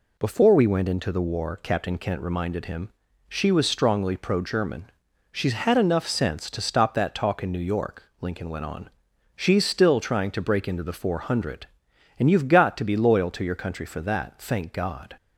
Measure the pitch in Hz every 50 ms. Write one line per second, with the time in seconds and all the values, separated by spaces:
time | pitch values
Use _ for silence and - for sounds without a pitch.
0 | _ _ _ _ - - - - 185 220 208 156 123 104 98 92 95 92 90 92
1 | - 104 87 92 90 85 85 85 82 80 85 - - - 92 85 - 90 90 87
2 | - 101 90 67 - 87 87 87 87 87 87 87 - - 82 82 92 107 _ _
3 | _ _ _ _ _ _ - - - 196 190 165 135 - - - 135 117 104 104
4 | 98 92 92 - - - 98 90 92 - - 110 107 82 - - 101 - _ _
5 | _ _ _ _ _ _ _ - - 139 117 110 - 233 240 254 208 175 170 165
6 | - - - - 139 92 76 73 - - - - - - - 123 113 113 - 113
7 | 101 - - - - 104 98 - - 92 90 90 87 90 104 104 - - - -
8 | _ _ _ _ - 90 85 - 87 82 80 78 76 76 73 - - - _ _
9 | _ _ _ _ _ _ _ - - 180 190 208 - - - - 185 175 143 113
10 | - - 127 104 95 98 - 110 87 - 107 101 - 98 92 87 82 87 85 -
11 | - 95 85 82 - - 127 120 90 78 67 - - _ _ _ _ _ _ _
12 | _ _ _ - 120 151 196 185 139 131 165 180 165 107 - - 113 104 104 107
13 | 113 120 113 98 90 90 - - 98 87 90 - - 95 92 - 82 - - 78
14 | 80 98 107 92 - - _ _ - - 127 101 82 87 - 98 90 92 78 67
15 | - - - _ _ _ _